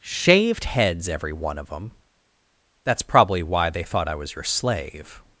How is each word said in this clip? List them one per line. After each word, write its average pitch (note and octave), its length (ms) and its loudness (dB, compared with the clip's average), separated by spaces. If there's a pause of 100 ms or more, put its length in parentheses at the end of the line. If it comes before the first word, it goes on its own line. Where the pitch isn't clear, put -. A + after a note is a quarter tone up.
"Shaved G#3 600 2
heads, F2 440 0
every D#2 240 -4
one D#2 280 -6
of D2 100 -14
them. F#2 220 -10 (920)
That's B2 180 0
probably G2 400 4
why E2+ 260 0
they E2 140 -6
thought E2+ 240 -2
I D#2 80 -6
was D2 180 -10
your - 100 -12
slave. D#2+ 800 -4 (200)